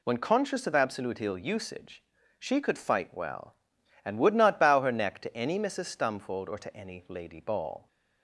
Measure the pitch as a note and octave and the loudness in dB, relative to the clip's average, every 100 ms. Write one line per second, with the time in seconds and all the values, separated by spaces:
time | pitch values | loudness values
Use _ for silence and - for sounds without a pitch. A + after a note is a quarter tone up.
0 | - A#2+ - A#3 C#4 C4+ - D3 C3 - | 0 -2 4 4 4 -2 2 2 2 0
1 | B2 G#2+ G#2 F#2 A2+ A3 - - - - | -4 -2 -2 -2 -4 -4 -6 -12 -16 -20
2 | _ _ _ _ - C#4 C#4 - - G#2+ | _ _ _ _ -2 0 0 -4 0 0
3 | F2 - D#2+ G#1+ G1+ _ _ _ _ _ | 0 -8 -8 -8 -14 _ _ _ _ _
4 | - G#2+ D#3+ A3 G#3+ - D3+ C#3 C3 A#2 | -8 2 4 6 4 6 6 6 4 0
5 | G2+ - D3+ A#2+ B2 F#3+ G#3 F#3 F3 - | -2 -4 -10 -4 -2 -2 -4 -6 -8 -2
6 | A#2+ G#2 - F#2+ F#2+ G#2 - G#2+ F#2+ F2+ | -2 -2 -6 -6 -6 -8 -10 -14 -14 -14
7 | - F2+ E2+ E2 - G#2 D#2 - _ _ | -10 -10 -10 -10 -4 -2 -4 -10 _ _
8 | _ _ | _ _